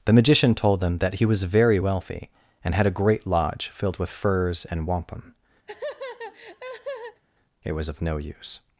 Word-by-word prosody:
The 105 - +4
magician 120 0 +7
told 100 -4 +1
them 85 -1 -1
that 95 +2 -1
he 95 +4 +1
was 110 -3 +2
very 105 +2 +4
wealthy, 95 -1 -4 0.3
and 85 - -3
had 105 +1 +3
a 100 - +3
great 100 +2 0
lodge 85 -4 -1
filled - - -4
with - - -5
furs 90 -4 -1
and 80 -2 -6
wampum. 90 - -7 2.3
It - - -6
was 80 +1 -4
of 80 - -11
no 80 -2 -3
use. 75 0 -9
95 Hz, 165 wpm, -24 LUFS, 85-105 Hz, 2.3 s, magician